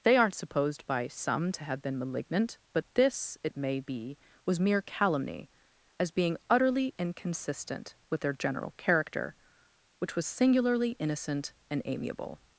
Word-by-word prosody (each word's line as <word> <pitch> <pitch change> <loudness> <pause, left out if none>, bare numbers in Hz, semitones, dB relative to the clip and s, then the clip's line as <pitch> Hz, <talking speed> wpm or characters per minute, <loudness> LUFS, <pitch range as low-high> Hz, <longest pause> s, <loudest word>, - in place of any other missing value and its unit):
They 240 +3 +9
aren't 225 -6 +6
supposed 145 0 -1
by 125 -3 0
some 170 +7 -1
to 165 - -6
have 135 -2 -5
been 135 -1 -3
malignant, 160 - -1
but 165 -1 0
this, 255 +1 +3
it 155 - -3
may 135 -1 -1
be, 130 0 -7 0.3
was 185 -1 +2
mere 200 +2 +4
calumny, 175 -9 0 0.5
as 180 -1 +1
being 170 -1 +1
utterly 260 +2 +4
inconsistent 175 -4 -5
with 160 - -2
their 145 - +1
general 135 - -3
character, - - +2 0.6
which - - -4
was 170 -3 0
singularly 245 -2 +4
innocent 150 -1 -2 0.2
and 145 -1 -1
amiable. 135 - -5
165 Hz, 150 wpm, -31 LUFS, 140-210 Hz, 0.6 s, They